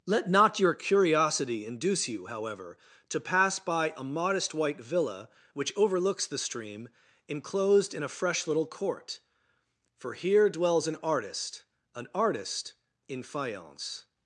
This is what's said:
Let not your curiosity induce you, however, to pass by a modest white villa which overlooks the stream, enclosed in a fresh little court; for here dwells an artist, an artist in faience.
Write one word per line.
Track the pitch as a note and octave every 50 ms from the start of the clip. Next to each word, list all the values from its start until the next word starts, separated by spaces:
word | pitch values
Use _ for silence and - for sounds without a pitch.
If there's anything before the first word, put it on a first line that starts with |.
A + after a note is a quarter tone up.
| _
Let | - G3+ A#3+ -
not | F3+ F#3 G3 G#3+ G#3 - -
your | F#3+ F3 D3
curiosity | - - - G3 G3+ F#3+ E3 D#3 D#3 D#3+ D3+ C#3+ - C#3+ B2 A#2 A2 G#2
induce | A2+ B2 A2+ C#3+ F#3+ G3+ E3 - C3
you, | A2+ G2 F2+
however, | F#2 A#2+ A2 A2 A2 G#2+ F#2+ F#2 F2 F2+ _ _ _ - _ _ _
to | - D#3
pass | D3 - F3+ F#3 F#3+ F#3+ F#3+ -
by | - F3+ E3+ E3 D#3+ D#3 -
a | - C3+
modest | C3+ C#3+ D#3+ E3+ F#3+ G3 F#3 - -
white | - D#3 D#3 D3 D3 -
villa | A#2 A2+ D#3+ F3+ D#3 A#2 G2 F#2+ A2 - _ _ _ _ _
which | - - - -
overlooks | G#3 G#3 G#3 F#3 F3+ F3+ G3 F#3+ - -
the | - C#3+ C3
stream, | - - - A#2+ A2 G#2 G#2 G#2+ A#2 B2+ _ _ _ _ _ _ _
enclosed | - D3 D3+ - - - G3 F#3+ G3 G3+ G3+ F#3+ - -
in | E3+
a | D3 C#3
fresh | - - F#3 F3+ E3 - -
little | E3 D3 D#3+ D#3
court; | D3+ - - G3 F#3 C3 - - - - - _ _ _ _ _ _ _ _ _ _ _ _ _ _ _
for | _ - B2 A2
here | - - F#3 G3 G#3 G#3 G3
dwells | D#3+ D#3+ F3 F3 E3+ E3 D3
an | D#3+ D#3 D3+ -
artist, | D#3+ D#3 C3 G#2+ F#2+ - - - - - - _ _ _ _ _ _ _
an | A#2+ A#2 - -
artist | F#3 A3 G#3+ C3+ G#2+ F#2+ - - - - - - _ _ _ _ _ _
in | - C#3 B2+
faience. | A#2+ - - D3 C#3 B2 G#2 F#2+ E2+ D#2 C#2 - - - - - _ _ _ _ _